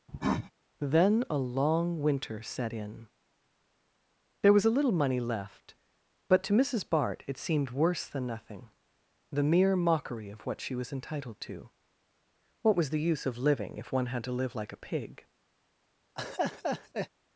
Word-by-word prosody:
Then 175 - +5
a 150 - +1
long 150 +6 +1
winter 135 -7 -1
set 115 0 -4
in. 110 +1 -8 1.4
There 200 0 +10
was 205 +1 +6
a 225 +1 +5
little 275 -4 +3
money 135 -7 +2
left, 110 -4 -6 0.5
but 185 0 +6
to 200 - -1
Missus 245 -2 +3
Bart 155 -3 0
it 135 - -5
seemed 145 -6 0
worse 160 +6 +1
than 130 -3 -4
nothing, 115 -1 -9 0.6
the 145 0 +1
mere 185 +5 +5
mockery 150 - 0
of 110 - -15
what - - -4
she 130 - -4
was 125 +2 -5
entitled 135 -4 -6
to. - - -9 0.9
What 215 -2 +6
was 165 -6 +1
the 155 -1 0
use 160 -2 0
of 125 -3 -3
living 130 -9 +1
if 120 +4 -11
one 130 -1 +1
had 125 -1 -4
to 125 - -4
live 125 0 -2
like 105 -1 -5
a - - -15
pig? - - -6
140 Hz, 150 wpm, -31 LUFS, 120-170 Hz, 1.4 s, There